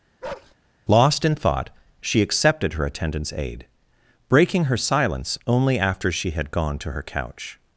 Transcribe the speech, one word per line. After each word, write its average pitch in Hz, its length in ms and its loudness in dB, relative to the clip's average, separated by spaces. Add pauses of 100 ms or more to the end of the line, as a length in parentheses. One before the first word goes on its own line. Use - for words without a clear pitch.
(880)
Lost 127 360 4
in 156 100 2
thought, 69 320 -2 (320)
she - 220 0
accepted 147 520 0
her 78 120 0
attendant's 76 480 -4
aid, 64 320 -8 (640)
breaking 170 360 4
her 131 120 0
silence 104 680 -2
only 127 320 2
after 92 320 0
she 85 200 -4
had 76 200 -4
gone 76 280 -2
to - 140 -8
her 69 100 -6
couch. - 560 -10 (200)